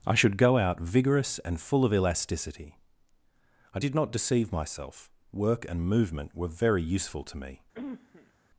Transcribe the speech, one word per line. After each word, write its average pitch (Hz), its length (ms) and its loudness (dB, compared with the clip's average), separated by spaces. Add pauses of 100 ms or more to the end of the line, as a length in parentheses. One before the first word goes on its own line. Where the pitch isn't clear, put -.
I 123 100 2
should 104 220 4
go 123 200 6
out 90 220 2
vigorous 127 600 0
and 87 220 -4
full 135 240 2
of 104 80 2
elasticity. 87 840 -2 (920)
I - 80 -6
did 135 200 -2
not 131 160 0
deceive 117 400 0
myself, 76 580 -8 (220)
work 107 340 0
and 87 160 -4
movement 87 540 0
were 87 100 -4
very 92 360 0
useful 82 420 -4
to - 120 -14
me. 67 260 -12 (960)